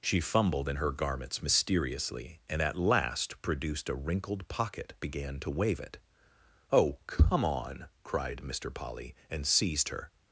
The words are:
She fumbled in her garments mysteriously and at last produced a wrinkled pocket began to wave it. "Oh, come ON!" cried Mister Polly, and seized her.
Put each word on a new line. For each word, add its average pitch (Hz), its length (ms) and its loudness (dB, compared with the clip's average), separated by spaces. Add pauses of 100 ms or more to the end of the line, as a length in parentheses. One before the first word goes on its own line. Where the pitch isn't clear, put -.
She 95 160 2
fumbled 76 480 4
in 71 100 -2
her 73 160 0
garments 67 500 -4
mysteriously 65 1040 0
and 80 140 0
at 76 160 0
last 87 640 0
produced 73 480 -2
a 65 60 -2
wrinkled 95 520 -4
pocket - 540 -4
began 71 400 -6
to 78 80 -4
wave 85 300 0
it. - 180 -12 (720)
"Oh, 82 280 4 (100)
come - 360 6
ON!" 69 440 -2 (160)
cried 67 400 -2
Mister - 260 -4
Polly, 60 460 -8 (120)
and 76 160 -4
seized - 440 2
her. - 240 -8 (200)